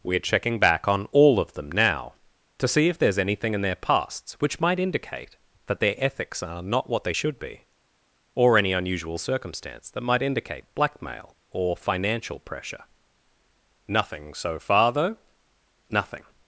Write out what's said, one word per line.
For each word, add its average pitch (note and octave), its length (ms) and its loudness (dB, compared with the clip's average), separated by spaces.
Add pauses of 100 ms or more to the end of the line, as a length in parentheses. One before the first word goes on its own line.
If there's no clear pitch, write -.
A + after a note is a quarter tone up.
We're F#2 160 0
checking A2+ 380 0
back F2 300 4
on G2+ 240 2
all C#3+ 280 8
of E2+ 140 -2
them D2 180 -10
now, F2 440 0 (420)
to C3 100 -2
see D3+ 220 2
if E3+ 80 -4
there's G2+ 220 2
anything G#2 340 -2
in G2+ 80 -2
their F#2+ 140 0
pasts - 640 -2
which - 200 -2
might F3 200 0
indicate - 580 -6 (300)
that G2+ 120 -4
their G#2 180 2
ethics - 440 -4
are F2 220 -8
not A2 260 -2
what A#2 140 -2
they F2+ 100 -2
should C3+ 280 -4
be. B1+ 280 -12 (680)
Or B2 220 6
any G2 160 4
unusual F2 460 -2
circumstance D#2+ 720 -8
that A2+ 120 -8
might B2 200 2
indicate B2 500 -4
blackmail C#2+ 600 -4 (160)
or F#2 240 0
financial G2 640 -2
pressure." - 460 -12 (1040)
"Nothing D2+ 460 -2
so E2 220 -4
far, A2 360 4
though?" E3+ 240 0 (760)
"Nothing." G2 320 -2 (240)